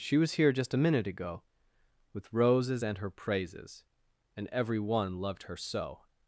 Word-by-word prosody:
She 145 - +3
was 160 +2 +4
here 155 -5 +6
just 130 -1 -2
a 130 - +3
minute 145 - +4
ago, 90 -3 -7 0.7
With 100 +2 -12
roses 125 +1 +4
and 105 -4 -3
her 100 -2 -6
praises 95 -2 -5 0.5
And 100 0 -7
every 115 -3 0
one 105 -4 -1
loved 100 -1 -5
her - - -11
so! - - -6
115 Hz, 170 wpm, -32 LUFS, 100-130 Hz, 0.7 s, here